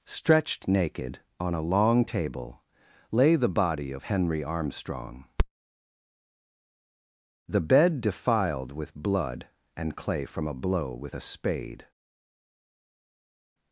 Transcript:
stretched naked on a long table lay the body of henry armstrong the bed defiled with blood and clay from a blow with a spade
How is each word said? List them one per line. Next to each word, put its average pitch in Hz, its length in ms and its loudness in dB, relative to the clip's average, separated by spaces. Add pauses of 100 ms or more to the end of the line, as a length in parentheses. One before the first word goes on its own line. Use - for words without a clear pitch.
stretched - 600 2
naked 85 520 0 (200)
on 90 140 -2
a 80 80 -2
long 107 440 4
table 64 580 -6 (500)
lay 143 240 6
the 123 140 2
body 80 420 0
of 67 140 -10
henry 85 400 2
armstrong 67 800 -6 (2250)
the 90 140 2
bed 139 400 4
defiled 92 720 0
with 73 220 -8
blood 76 540 -2 (280)
and 80 200 -4
clay 76 300 -4
from 78 200 -6
a 76 80 -4
blow 76 400 -2
with 69 220 -10
a 71 80 -8
spade 60 640 -6 (1900)